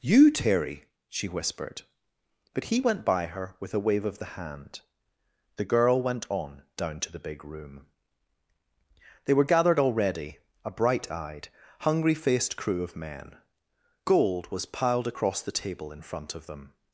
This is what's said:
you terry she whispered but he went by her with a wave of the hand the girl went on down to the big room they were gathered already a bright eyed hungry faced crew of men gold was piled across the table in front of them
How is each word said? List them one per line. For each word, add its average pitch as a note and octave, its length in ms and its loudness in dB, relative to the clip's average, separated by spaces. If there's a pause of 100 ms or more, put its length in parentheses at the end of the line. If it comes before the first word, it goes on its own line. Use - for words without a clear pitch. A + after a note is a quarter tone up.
you C4 280 10
terry E2 540 0 (220)
she - 200 -6
whispered - 560 -6 (720)
but - 100 -4
he A#3 160 0
went A#3+ 240 -2
by F2+ 220 2
her F#2 320 -10
with F#2+ 160 -8
a G#2 40 2
wave G#2 240 2
of G2+ 140 -4
the - 160 -10
hand D2 480 -12 (760)
the G#2 80 -2
girl B2 360 4
went B2 280 -4
on D2 320 -6 (160)
down D#2 240 -4
to - 100 -8
the E2+ 80 -10
big D2+ 240 -10
room D2 420 -14 (1400)
they C#3 80 4
were C#3 100 6
gathered E3 340 4
already G2+ 600 0 (260)
a - 60 -6
bright A#2 420 0
eyed D2+ 380 -10 (300)
hungry D#3+ 340 2
faced B2+ 420 0
crew F2+ 260 -2
of F2 140 -8
men D#2 400 -12 (720)
gold G2+ 440 2
was F#2 140 -6
piled B2 420 -2
across G#2+ 360 -2
the - 100 -8
table D#2 400 -8
in D#2 80 -14
front D#2 340 -10
of D#2+ 120 -12
them C#2+ 260 -14 (220)